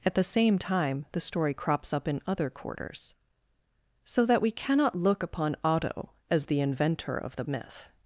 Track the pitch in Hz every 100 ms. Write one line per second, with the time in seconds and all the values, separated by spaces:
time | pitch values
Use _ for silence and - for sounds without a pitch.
0 | 190 190 185 226 226 190 - 185 143 135
1 | - 175 - 175 151 135 - 147 - 147
2 | 156 143 - 190 139 - - - - -
3 | - - _ _ _ _ _ _ _ _
4 | - - 240 240 226 - - 277 285 180
5 | 180 202 165 - 151 - 160 160 - -
6 | - _ _ 160 143 147 139 135 151 165
7 | - 123 - - 123 135 - - - _